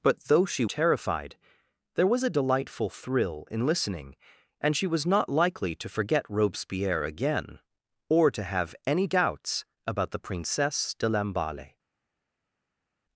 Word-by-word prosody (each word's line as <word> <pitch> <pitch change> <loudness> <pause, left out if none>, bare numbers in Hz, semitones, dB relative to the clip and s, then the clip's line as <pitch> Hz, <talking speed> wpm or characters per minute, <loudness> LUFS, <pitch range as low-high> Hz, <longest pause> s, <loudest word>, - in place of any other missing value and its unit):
But - - +3
though 185 - +6
she 135 -9 -1
terrified, 105 - 0 0.6
there 180 - +4
was 245 +6 +2
a 255 - +2
delightful 135 - 0
thrill 95 -12 -2
in 115 +3 -1
listening, 95 - 0 0.4
and 150 0 +2
she 190 - +1
was 165 -3 0
not 200 +4 +3
likely 150 - +1
to - - -8
forget - - 0
Robespierre 100 -2 0
again, - - -3 0.5
or 160 -1 +6
to 105 - -6
have 90 -3 -2
any 165 +8 +2
doubts 180 -1 +1 0.2
about - - -2
the - - -5
Princesse 140 - 0
de 115 - -1
Lamballe. 100 -8 -3
130 Hz, 135 wpm, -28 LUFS, -, 0.6 s, though